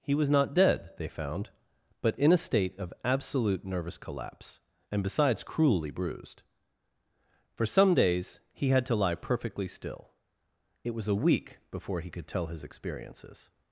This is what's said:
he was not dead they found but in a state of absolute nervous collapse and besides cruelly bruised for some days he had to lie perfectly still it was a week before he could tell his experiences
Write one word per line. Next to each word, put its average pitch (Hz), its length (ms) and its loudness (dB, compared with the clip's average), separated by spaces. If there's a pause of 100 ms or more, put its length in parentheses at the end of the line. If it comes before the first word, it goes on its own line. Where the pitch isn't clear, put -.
he 139 140 0
was 147 160 2
not 139 240 4
dead 160 420 4
they 80 100 -4
found 80 440 -4 (500)
but 113 160 0
in 147 140 6
a 180 60 6
state 98 420 0
of 90 140 -6 (120)
absolute 120 580 0
nervous 90 360 -4
collapse - 600 -10 (300)
and 104 140 0
besides 123 400 2
cruelly 95 480 2
bruised 65 520 -6 (1080)
for 117 120 -2
some 196 280 4
days 92 460 2 (140)
he 139 160 -2
had 131 160 4
to 120 100 0
lie 95 200 2
perfectly 110 520 -4
still - 420 -10 (760)
it 120 60 -2
was 110 180 -4
a 101 120 2
week 147 360 2 (120)
before 92 300 -4
he 82 100 -6
could 82 200 -10
tell 87 180 -2
his 80 160 -8
experiences - 880 -12 (220)